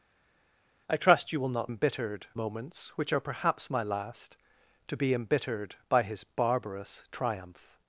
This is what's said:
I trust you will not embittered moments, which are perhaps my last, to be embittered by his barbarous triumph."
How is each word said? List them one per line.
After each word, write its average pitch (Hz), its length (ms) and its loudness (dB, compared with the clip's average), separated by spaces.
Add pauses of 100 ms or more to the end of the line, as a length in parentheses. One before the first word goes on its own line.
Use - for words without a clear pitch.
(880)
I 156 80 2
trust - 360 6
you 156 80 0
will 135 80 0
not 120 240 -2
embittered 104 680 -2
moments, 113 640 -6
which - 160 -2
are 139 80 2
perhaps - 500 -2
my 120 140 0
last, 104 520 -6 (520)
to 143 80 -6
be 131 180 2
embittered 117 640 -2 (120)
by 123 140 6
his 101 220 -6
barbarous 110 880 -2
triumph." 95 600 -6 (140)